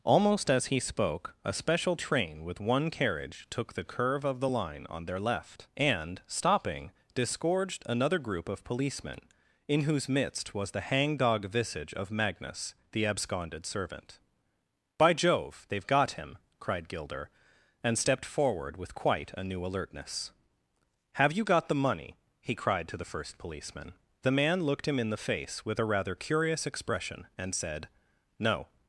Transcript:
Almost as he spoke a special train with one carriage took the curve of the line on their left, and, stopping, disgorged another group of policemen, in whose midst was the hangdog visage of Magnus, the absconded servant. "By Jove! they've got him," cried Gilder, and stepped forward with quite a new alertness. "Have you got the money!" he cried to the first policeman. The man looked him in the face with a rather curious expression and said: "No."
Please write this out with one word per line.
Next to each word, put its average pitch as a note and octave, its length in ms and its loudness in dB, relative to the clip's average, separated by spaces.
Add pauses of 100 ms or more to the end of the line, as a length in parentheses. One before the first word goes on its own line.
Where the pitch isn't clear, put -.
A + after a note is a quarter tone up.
Almost G#3 460 6
as B2+ 180 4
he C3+ 120 2
spoke - 560 -2 (100)
a G2+ 80 0
special E3+ 420 0
train D#2+ 480 0
with F2 160 -6
one B2+ 300 2
carriage E2 600 -2
took - 220 -6
the F#2 100 -4
curve C3+ 420 -2
of C3 140 -2
the C3 100 0
line E2+ 420 -2
on E2+ 160 -8
their F#2 140 -2
left, G#2 560 -4
and, F#2 500 0
stopping, F2+ 680 0 (220)
disgorged F3+ 720 0
another B2+ 320 2
group G#2+ 300 -4
of G2+ 160 -6
policemen, B2 560 -4 (480)
in D3 140 2
whose D3 260 0
midst - 460 -2
was G2+ 180 -4
the G2+ 140 -4
hangdog C3+ 600 2
visage A2 480 -4
of F#2+ 180 -6
Magnus, G#2 640 -4 (180)
the A2 120 2
absconded F2 600 -2
servant. - 540 -6 (760)
"By E3 140 10
Jove! C3 560 2
they've G2+ 200 -4
got C#3 240 6
him," D2 260 -10 (220)
cried F2 280 -2
Gilder, D2 420 -6 (540)
and A#2 140 4
stepped - 260 2
forward F2 540 0
with F2+ 180 -8
quite F#2 400 0
a F#2+ 80 -6
new F#2 220 -4
alertness. - 680 -6 (840)
"Have D3 180 6
you G#3+ 100 0
got F3 240 4
the D#3+ 80 2
money!" A#2 400 0 (240)
he - 160 -4
cried F2 320 0
to G2+ 100 -8
the E2+ 140 -8
first - 260 -8
policeman. - 540 -10 (300)
The C3 100 2
man D#3 320 2
looked C#3+ 240 0
him C#3+ 100 0
in A2+ 120 0
the G#2+ 80 0
face - 480 -4
with G#2+ 120 0
a A2+ 80 2
rather F#2+ 300 0
curious D#3+ 500 0
expression - 600 -4 (100)
and F#2 160 -4
said: E2 360 -4 (480)
"No." G#2 320 0 (200)